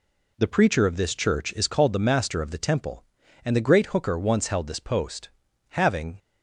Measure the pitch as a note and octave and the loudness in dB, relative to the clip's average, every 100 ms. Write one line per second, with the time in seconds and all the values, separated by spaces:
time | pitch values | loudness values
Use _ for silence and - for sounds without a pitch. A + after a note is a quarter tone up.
0 | _ _ _ _ A2 - G#3+ - G2 F2 | _ _ _ _ 0 4 4 6 2 2
1 | F2+ - - D2 - - - - C#3+ G2 | -2 0 -2 -2 -4 -6 -4 2 2 2
2 | A2 C3+ - E2+ D#2 E2 - D#3 C#2 - | 0 0 -2 -6 -6 -6 -4 -2 -4 -10
3 | _ _ _ _ B2 A#2+ A#2 F#3 A3 F#3+ | _ _ _ _ -2 -2 4 4 4 -4
4 | - E2+ G2+ A2+ - F#2+ D2 - - A#2 | -2 -2 0 0 0 -4 -4 -10 -4 -4
5 | D2 - - _ _ _ _ - F3+ F2+ | -4 -10 -16 _ _ _ _ 0 0 0
6 | D#2+ F#2 _ _ | -8 -12 _ _